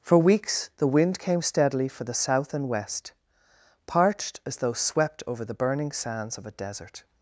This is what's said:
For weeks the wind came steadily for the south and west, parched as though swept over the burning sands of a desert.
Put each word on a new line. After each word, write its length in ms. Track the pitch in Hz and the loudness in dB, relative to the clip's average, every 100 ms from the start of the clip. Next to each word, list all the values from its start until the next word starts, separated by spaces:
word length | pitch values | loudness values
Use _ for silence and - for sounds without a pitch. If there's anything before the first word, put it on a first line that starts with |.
For 160 | - 170 | 6 6
weeks 520 | 170 208 - - - _ | 8 4 2 -6 -8 _
the 100 | 143 | 2
wind 320 | 147 170 185 | 4 2 0
came 220 | - 175 | -2 -2
steadily 460 | - - 143 135 131 | 0 2 2 2 -4
for 160 | - | -6
the 100 | 120 | -6
south 400 | 117 - 131 143 | -4 0 0 0
and 140 | 151 135 | -6 -2
west, 460 | 110 104 - - _ _ _ _ _ _ _ - | -4 -4 -10 -10 _ _ _ _ _ _ _ -2
parched 540 | 170 190 202 - - | 4 4 2 -10 -10
as 120 | - - | -10 -4
though 160 | 123 | -4
swept 500 | 117 - - 156 - - | -2 -2 0 0 -2 -10
over 200 | 117 113 | -8 -8
the 80 | |
burning 400 | 113 127 139 147 | -2 -2 0 -4
sands 460 | - 120 113 110 - | -6 -8 -6 -8 -10
of 80 | 107 | -12
a 60 | |
desert. 520 | - 98 101 95 - _ _ | -10 -10 -10 -14 -20 _ _